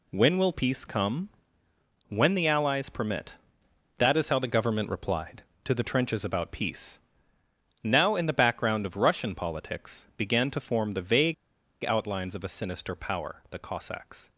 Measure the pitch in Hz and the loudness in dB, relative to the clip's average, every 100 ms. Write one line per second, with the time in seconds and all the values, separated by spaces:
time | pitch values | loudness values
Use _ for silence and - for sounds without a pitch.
0 | _ 95 123 185 185 - 127 131 - 110 | _ 4 4 6 2 2 0 0 -4 0
1 | 98 143 196 _ _ _ _ _ _ _ | 0 0 -6 _ _ _ _ _ _ _
2 | _ 104 147 196 160 151 147 139 135 - | _ 2 2 4 2 2 2 -2 -4 -4
3 | 107 98 - - _ _ _ _ _ _ | -2 -2 -6 -18 _ _ _ _ _ _
4 | 120 151 147 135 127 113 113 107 101 90 | 4 4 2 0 2 2 2 0 -2 -4
5 | - 85 78 - - _ - 120 117 131 | -2 -2 -4 -14 -20 _ -2 -2 2 0
6 | 127 110 98 90 82 - 95 - - - | 0 -2 -2 -2 -4 -4 -4 -4 -12 -12
7 | _ _ _ _ _ _ _ _ 113 131 | _ _ _ _ _ _ _ _ 2 4
8 | 185 196 165 139 120 - 117 110 101 98 | 4 2 0 4 4 4 0 0 -2 2
9 | 131 180 113 90 87 78 - 87 - - | 2 2 -6 -4 -4 -4 -6 -10 -8 -14
10 | - - 101 117 135 135 - 117 107 95 | -14 -8 0 2 2 -4 -2 -2 0 -4
11 | 90 117 160 160 _ _ _ _ - 110 | 2 4 4 -2 _ _ _ _ -2 0
12 | 104 98 92 92 90 - 98 90 - 87 | 0 -4 -4 -6 -6 -6 -6 -6 -6 -8
13 | - 92 76 - _ 90 - 87 - - | -4 -4 -4 -10 _ -14 -8 -8 -6 -12
14 | - - - | -12 -20 -18